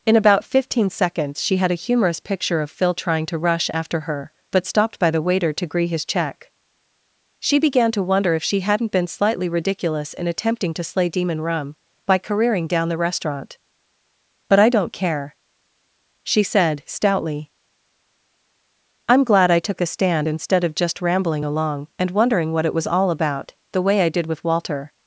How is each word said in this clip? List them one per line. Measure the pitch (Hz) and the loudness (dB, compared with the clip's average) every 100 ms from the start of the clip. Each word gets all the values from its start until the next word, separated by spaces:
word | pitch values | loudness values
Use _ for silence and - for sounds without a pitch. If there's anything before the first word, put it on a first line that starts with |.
In | - | 4
about | 220 208 196 | 6 6 4
fifteen | - 262 - 247 196 | 4 0 2 0 0
seconds | - 175 - 143 143 | 0 -2 -2 -4 -4
she | - 185 | -2 0
had | 185 | 0
a | 175 | 0
humorous | - 240 185 165 | 0 2 2 -2
picture | - 196 - 165 | -6 -4 -2 -2
of | 151 | -2
Phil | - 180 | 0 -2
trying | 175 - 160 156 | 0 -2 -2 -2
to | 165 | -2
rush | 170 165 - | 0 0 -2
after | 160 160 160 | -4 -4 -4
her, | 156 143 139 _ _ | -4 -6 -8 _ _
but | 185 | -2
stopped | - 220 220 - | 0 -2 -2 0
by | 170 | 0
the | 160 | 2
waiter | 170 185 170 | 0 0 0
to | 147 170 | -4 -4
gree | 175 170 | -2 -2
his | 165 | -4
check. | - 185 151 - - _ _ _ _ _ _ _ _ _ | -4 -4 -4 -8 -20 _ _ _ _ _ _ _ _ _
She | - 285 | 0 2
began | 294 262 233 | 2 2 2
to | 220 | 0
wonder | 185 190 196 | 0 0 2
if | 160 | 0
she | - 196 | 0 -2
hadn't | 185 208 226 | 0 0 0
been | 185 170 | 0 -2
slightly | - 208 - 180 | -2 -2 0 -2
ridiculous | 170 170 - 170 156 147 | 0 -2 -2 -2 -2 -6
in | - | -6
attempting | 175 170 220 226 170 | -4 -2 -4 -2 -4
to | 165 | -4
slay | 165 - 175 | -4 -2 0
Demon | 180 180 156 | 0 -2 -2
Rum | 160 165 143 147 _ _ - | -2 -4 -6 -12 _ _ 0
by | 190 | 0
careering | - 208 240 202 165 | 0 -2 0 0 0
down | 170 165 | -2 0
the | 165 | -2
restaurant. | 170 - 156 143 - - _ _ _ _ _ _ _ _ _ | -2 -2 -4 -6 -10 -18 _ _ _ _ _ _ _ _ _
But | 196 | 6
"I | 220 | 6
don't | 240 170 | 4 0
care!" | - 185 151 143 _ _ _ _ _ _ _ _ _ | -2 -2 -2 -6 _ _ _ _ _ _ _ _ _
she | - 214 | -2 0
said, | 202 208 165 147 - | 2 2 2 -2 -8
stoutly. | - 202 196 165 147 151 _ _ _ _ _ _ _ _ _ _ _ _ _ _ _ - | -2 0 0 -2 -6 -10 _ _ _ _ _ _ _ _ _ _ _ _ _ _ _ 2
"I'm | 262 | 2
glad | 254 202 180 | 6 4 6
I | 170 | 4
took | - 185 | 2 -4
a | 170 | -4
stand | - 185 165 151 | 0 0 2 0
instead | 156 - 185 | -4 0 0
of | 170 | 2
just | 151 175 - | -2 -4 -2
rambling | 175 185 175 151 | 0 0 0 -2
along | 147 151 156 143 147 - | -2 -2 -2 -4 -8 -6
and | 180 | -2
wondering | 190 240 208 160 | 2 2 2 0
what | 160 | 0
it | 160 | 0
was | 160 156 | 0 0
all | 180 190 | 0 0
about, | 160 156 139 - _ _ | 0 -2 -2 -8 _ _
the | 185 | 0
way | 185 202 | 2 2
I | 170 | 2
did | 170 160 | 0 -2
with | 160 | -4
Walter." | 165 165 - 143 143 _ | -2 -2 -2 -8 -8 _